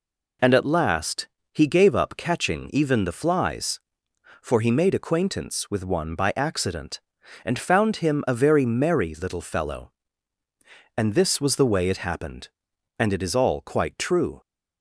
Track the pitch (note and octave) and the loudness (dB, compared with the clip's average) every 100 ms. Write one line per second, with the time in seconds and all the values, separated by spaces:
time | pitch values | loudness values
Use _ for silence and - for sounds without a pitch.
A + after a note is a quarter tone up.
0 | _ _ _ _ B2+ B2+ C3 E3+ C3 D#2+ | _ _ _ _ 4 4 4 0 2 0
1 | - - - _ _ - D3+ F3 G3 A2 | -2 -8 -12 _ _ 0 2 6 6 4
2 | D#2 - E3 E3+ - D2+ C2 C3+ C#3+ A#2+ | 0 -4 -4 -2 -2 -4 -2 -2 2 2
3 | F2 - D#3 F3+ G2 A#1+ - - _ _ | 0 -2 -2 0 -2 -4 -6 -8 _ _
4 | _ _ _ - - A#2 A#2 B2 F#3 A#2+ | _ _ _ -20 0 2 4 2 2 0
5 | - E3 F#3+ - A#1+ - - G2+ F#2 F2 | -2 -2 0 -4 -6 -8 -4 -6 -2 -4
6 | D#2 E2 G2 - D3 - G#2 E2 C2+ - | -4 -2 -2 0 -4 -4 -4 -6 -10 -16
7 | _ _ - - - B2 - F#3 A3 - | _ _ -20 -10 -6 -4 2 2 2 0
8 | E3 D3 C3+ A#2+ C#3+ D3+ B2 A#2 D3+ D#3+ | 0 0 -2 2 4 4 4 0 2 0
9 | E2+ D#2 F2+ F2 - E2 D2 C2 C2 _ | -2 -4 -6 -6 -6 -4 -4 -8 -12 _
10 | _ _ _ _ _ _ _ - _ - | _ _ _ _ _ _ _ -20 _ -2
11 | G#2+ G#2+ F#3+ - C#3 - C3+ G2 F2+ F#2+ | 0 2 0 0 0 2 2 4 0 -2
12 | F2+ E2 D2+ B1+ - _ _ _ _ - | -4 -6 -8 -12 -18 _ _ _ _ -2
13 | A2 F#2+ F#2 B2 B2 C#2+ - A#2 E2 - | -2 0 0 2 2 0 -4 -2 -2 -4
14 | - F3+ G#2 C#2 _ _ _ _ | -2 -2 -2 -6 _ _ _ _